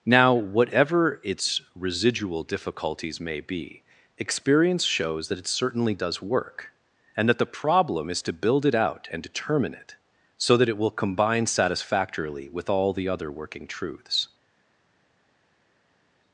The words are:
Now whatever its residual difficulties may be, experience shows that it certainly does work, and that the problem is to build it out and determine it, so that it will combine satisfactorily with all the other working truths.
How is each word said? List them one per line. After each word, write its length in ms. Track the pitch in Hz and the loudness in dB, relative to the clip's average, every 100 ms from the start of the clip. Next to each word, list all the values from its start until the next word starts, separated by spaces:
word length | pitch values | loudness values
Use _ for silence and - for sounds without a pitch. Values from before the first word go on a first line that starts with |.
Now 280 | - 127 127 | 6 6 6
whatever 880 | 123 98 104 123 113 143 170 160 - | 4 2 2 4 4 4 2 0 -2
its 380 | 101 92 - - - | -6 -4 -2 -4 -8
residual 680 | 87 92 87 113 117 101 82 | -6 -4 2 0 0 -4 -6
difficulties 760 | 78 98 - - 80 76 82 73 | -6 -6 -6 -6 -6 -6 -8 -8
may 200 | 85 76 | -8 -8
be, 440 | - 90 71 - _ _ _ - | -6 -8 -8 -16 _ _ _ -10
experience 680 | - - - 147 175 180 | -6 -2 4 4 4 2
shows 440 | - - 82 80 80 | 0 -2 -2 -4 -6
that 100 | 92 | -6
it 80 | |
certainly 480 | 92 - 127 117 117 | -4 -4 -2 0 0
does 300 | 95 90 - | 0 -4 -6
work, 500 | 95 123 - - - _ _ _ _ | -2 -4 -4 -16 -18 _ _ _ _
and 140 | - 113 | 0 2
that 80 | 117 | 2
the 80 | |
problem 640 | 120 - 147 185 160 85 78 | 0 -2 2 2 2 -2 -2
is 140 | 90 | -4
to 100 | - | -6
build 320 | 82 104 139 | -2 2 2
it 80 | 143 | 2
out 360 | 117 95 73 - | 2 0 -2 -10
and 100 | 85 | -10
determine 520 | 80 - - 151 92 | -8 -8 0 0 0
it, 220 | - - - _ _ _ _ | -4 -20 -20 _ _ _ _
so 180 | - | 4
that 140 | 123 120 | 4 4
it 80 | 104 | 2
will 140 | 107 | -2
combine 560 | - 104 92 107 113 113 | 0 -2 2 2 2 0
satisfactorily 1000 | - 92 87 - 101 95 - 78 71 69 | 2 2 0 0 -2 0 -4 -6 -8 -8
with 220 | 85 - | -8 -2
all 240 | 98 98 | 2 2
the 160 | 95 92 | 0 -2
other 200 | 90 78 | -4 -6
working 380 | 73 78 - 76 | -8 -12 -12 -14
truths. 600 | - 87 - - - - _ _ _ _ _ _ _ _ _ _ _ _ _ _ _ _ _ _ _ _ | -8 -8 -10 -4 -2 -2 _ _ _ _ _ _ _ _ _ _ _ _ _ _ _ _ _ _ _ _